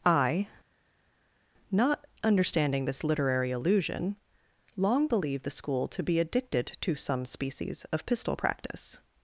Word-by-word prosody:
I, 170 +3 +4 1.2
not 260 +9 +2 0.2
understanding 165 -10 +3
this 130 - -1
literary 135 -5 +1
allusion, 180 +7 +1 0.6
long 230 +10 +3
believed 150 - -1
the 140 - -4
school 135 -2 0
to - - -4
be 170 -2 +2
addicted 170 - -1
to 170 - 0
some 130 -2 -1
species 135 +1 -3
of 155 - -3
pistol 245 -1 0
practice. - - -3
160 Hz, 125 wpm, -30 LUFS, 135-200 Hz, 1.2 s, I